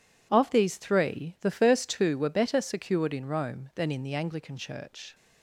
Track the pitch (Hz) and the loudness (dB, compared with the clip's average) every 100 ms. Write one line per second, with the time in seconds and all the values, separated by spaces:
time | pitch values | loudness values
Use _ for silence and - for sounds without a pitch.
0 | _ _ _ 214 262 240 196 - - 196 | _ _ _ 4 6 4 2 -2 0 2
1 | 151 - 151 - 196 - 233 247 - - | 2 -4 -10 -4 -4 4 4 4 0 0
2 | 180 139 151 190 240 269 - 202 - 180 | 0 2 0 0 0 0 -2 -8 -2 0
3 | 156 143 135 156 131 127 135 - 160 135 | 0 -4 -4 -4 -4 -8 -12 -4 -4 -2
4 | 135 143 165 156 - 135 - 135 - - | -4 -4 -4 -6 -10 -12 -10 -12 -12 -16
5 | - _ _ _ | -20 _ _ _